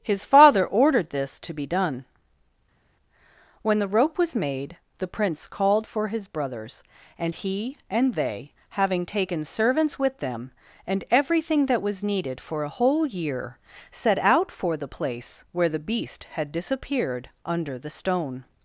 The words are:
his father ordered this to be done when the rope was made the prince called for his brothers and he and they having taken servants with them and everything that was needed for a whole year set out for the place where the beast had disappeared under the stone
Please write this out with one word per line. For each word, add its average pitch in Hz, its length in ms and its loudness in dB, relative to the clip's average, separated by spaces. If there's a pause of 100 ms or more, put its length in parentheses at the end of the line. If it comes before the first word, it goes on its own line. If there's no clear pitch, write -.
his 196 220 -2
father 277 400 8
ordered 247 460 2
this 139 300 -4
to - 120 -8
be 147 140 -6
done 156 380 -2 (1600)
when 214 180 2
the 202 80 0
rope 233 300 2
was 339 180 0
made 139 420 -2 (200)
the 185 80 -2
prince 185 400 -2
called 202 400 0
for 214 220 -4
his 202 180 -6
brothers 127 560 -8 (340)
and 165 180 -4
he 202 440 -4 (120)
and 233 260 2
they 127 360 -2 (200)
having 185 340 0
taken 180 400 -2
servants 262 520 0
with 269 220 0
them 123 320 -6 (340)
and 196 260 -2
everything 294 560 2
that 247 140 2
was 196 220 -4
needed 185 380 -2
for 156 220 -4
a 147 60 -4
whole 285 360 2
year 156 520 -4 (340)
set 196 280 0
out 262 320 4
for 170 240 -2
the 143 120 -6
place - 640 -8
where 175 180 0
the 151 100 -2
beast 170 520 -6
had 147 200 -4
disappeared 165 800 -4 (160)
under 160 320 -4
the 147 120 -10
stone 151 560 -4 (180)